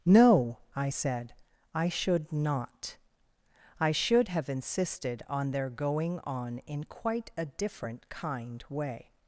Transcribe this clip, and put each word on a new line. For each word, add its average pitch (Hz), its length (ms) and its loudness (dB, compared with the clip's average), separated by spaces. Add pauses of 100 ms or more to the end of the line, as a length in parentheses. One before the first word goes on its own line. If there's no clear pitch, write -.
No, 180 520 8 (200)
I 139 140 -2
said, 123 440 -4 (400)
I 165 160 0
should 170 420 0
not. 147 680 -4 (840)
I 160 100 2
should 233 380 2
have 170 200 -2
insisted 135 800 -4
on 139 220 -2
their 135 180 -2
going 151 540 -4
on 123 440 -6
in 147 180 -6
quite - 520 -6
a 165 80 -4
different 139 640 -8
kind 120 600 -8
way. 139 460 -8 (140)